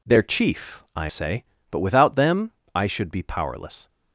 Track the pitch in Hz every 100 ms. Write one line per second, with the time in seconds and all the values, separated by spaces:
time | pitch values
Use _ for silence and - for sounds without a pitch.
0 | - 117 - - 226 - - - _ -
1 | 78 - 78 110 _ _ _ 76 95 127
2 | 143 135 147 185 220 _ _ 92 101 -
3 | 90 92 - - 73 58 - - - _
4 | _